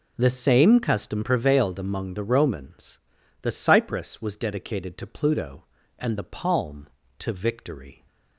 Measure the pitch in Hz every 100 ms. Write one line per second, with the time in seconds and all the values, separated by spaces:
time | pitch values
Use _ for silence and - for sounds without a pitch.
0 | _ - 123 - - 123 175 240 233 110
1 | - 107 107 123 131 139 101 92 95 98
2 | 95 92 104 131 151 82 71 - - -
3 | _ _ _ _ 120 - - 190 226 95
4 | - - 107 98 110 95 - 101 90 -
5 | 104 - 147 135 76 69 _ _ _ _
6 | 120 104 92 - 175 165 80 73 73 _
7 | _ _ - 92 110 117 - 73 67 -
8 | _ _ _